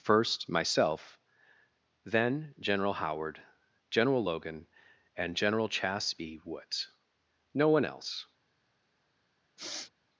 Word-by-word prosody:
First, 110 +1 +4
myself; - - +2 0.8
then 135 +6 +1
General 100 0 +1
Howard, 75 -3 -4 0.5
General 130 -5 +4
Logan, 80 -3 -5 0.5
and 85 -1 -3
General 110 +4 +3
Chas. 100 +1 0
B. 80 -1 -11
Woods; - - -5 0.6
no 150 +3 +5
one 155 -2 +7
else. - - -6
105 Hz, 90 wpm, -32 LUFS, 85-120 Hz, 0.8 s, one